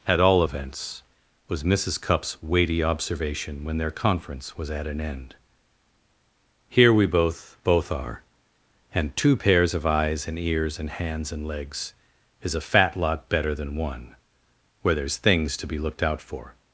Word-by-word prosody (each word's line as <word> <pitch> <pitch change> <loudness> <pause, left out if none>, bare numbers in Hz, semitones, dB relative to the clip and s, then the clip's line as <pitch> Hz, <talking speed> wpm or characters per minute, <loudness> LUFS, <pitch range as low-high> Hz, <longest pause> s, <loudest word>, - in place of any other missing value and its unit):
"At - - +4
all 90 -1 +7
events," 70 -4 -5 0.5
was 75 - -4
Missus 95 -3 +2
Cupp's - - -1
weighty 85 0 +2
observation 75 -2 -3
when 80 0 -3
their 80 -1 -2
conference 85 - -3
was 80 -2 -7
at 75 0 -5
an 75 +1 -5
end, 65 -4 -9 1.3
"here 120 -2 +8
we 105 -2 +6
both 85 -2 0
both 85 -2 +3
are, - - -6 0.7
and 75 -3 -1
two 145 -2 +5
pairs 90 -5 +4
of 80 -2 -3
eyes 75 -1 +1
and 80 +1 -6
ears 80 -2 -2
and 75 -1 -6
hands 80 -1 -5
and 75 -1 -7
legs 75 -2 -7 0.5
is - - -3
a - - -2
fat - - +5
lot - - -2
better 75 -1 0
than 75 0 -7
one, 65 -7 -7 0.7
where 80 - +3
there's 70 -1 -2
things 80 -8 +3
to - - -7
be 80 - -5
looked 80 +2 -6
out 75 -2 0
for." - - -13
80 Hz, 165 wpm, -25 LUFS, 75-85 Hz, 1.3 s, here